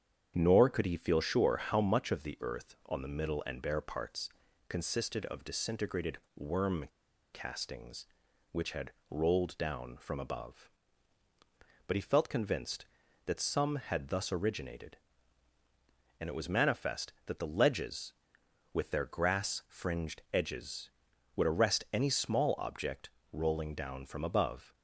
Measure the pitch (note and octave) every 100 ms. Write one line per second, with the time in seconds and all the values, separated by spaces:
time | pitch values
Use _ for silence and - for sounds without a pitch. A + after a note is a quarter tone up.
0 | _ _ _ F2+ F2 F#2+ B2 C#3+ F#2 E2+
1 | - D#2+ - B2+ C#2+ A#1+ - A2 G2+ A2+
2 | - E2+ D2+ - B1 A#1+ - - - D2
3 | C2+ D2 D#2 D2 - B1+ D2 D2+ - -
4 | A1+ - - _ _ _ _ F2+ - A#2
5 | - A2 - - - - - A2+ G#2 F#2
6 | D#2+ - _ - D2 F2+ G2 F2 C#2 _
7 | _ _ _ - - - - B1 A#1+ A#1
8 | - _ _ _ _ E2+ E2 D2 C2+ _
9 | _ D2+ D#2+ F2+ F2 - D#2 C2+ B1 B1
10 | - C#2 C#2 A#1+ A1+ - - _ _ _
11 | _ _ _ _ _ _ - _ - G2
12 | - C#3+ - B2+ G#2 D#2 - - - _
13 | _ _ - E2+ - D3 D3 C#3+ - E2
14 | C#2 F#2 - F2+ G#2 G2+ C2 A#1+ G#1+ -
15 | _ _ _ _ _ _ _ _ _ _
16 | _ _ E2 D2 D#2+ G2 D3 A#2 - -
17 | - _ - E2 D#2 E2+ C3+ A2+ B1 -
18 | - _ _ _ _ _ _ E2+ - D2
19 | C#2 - F2 G2 G2+ - _ - F#2 E2+
20 | D#2+ - - F#2+ E2 B1+ - - - _
21 | _ _ _ - E2 E2+ G#2+ - - G#2+
22 | C#3 - - A2 C#3+ - A#1 - C#2+ C2+
23 | - _ _ D2+ D#2+ D#2 D#2 D2 C2+ C2+
24 | C#2 D2+ E2 G#2 C#2+ B1 - _